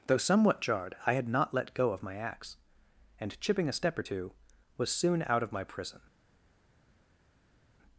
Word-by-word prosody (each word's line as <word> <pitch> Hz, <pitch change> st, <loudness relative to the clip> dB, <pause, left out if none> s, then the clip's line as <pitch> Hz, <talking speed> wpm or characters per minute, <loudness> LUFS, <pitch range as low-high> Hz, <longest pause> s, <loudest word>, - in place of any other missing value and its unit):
Though 130 Hz, -, +6 dB
somewhat 195 Hz, -, +5 dB
jarred, 90 Hz, -1 st, -1 dB
I 120 Hz, -, +4 dB
had 130 Hz, -1 st, -1 dB
not 125 Hz, +4 st, +1 dB
let 130 Hz, -1 st, -2 dB
go 125 Hz, -1 st, +2 dB
of 95 Hz, -, -7 dB
my 95 Hz, -2 st, -8 dB
axe, 110 Hz, +2 st, -8 dB, 0.6 s
and 105 Hz, -2 st, -8 dB
chipping 190 Hz, -7 st, +1 dB
a -, -, -3 dB
step 175 Hz, -1 st, 0 dB
or -, -, -2 dB
two, 95 Hz, -1 st, -6 dB, 0.4 s
was -, -, 0 dB
soon 175 Hz, -1 st, +2 dB
out 120 Hz, -1 st, +3 dB
of 115 Hz, -, -5 dB
my 95 Hz, -2 st, -4 dB
prison. -, -, -10 dB
120 Hz, 175 wpm, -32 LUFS, 100-165 Hz, 0.6 s, Though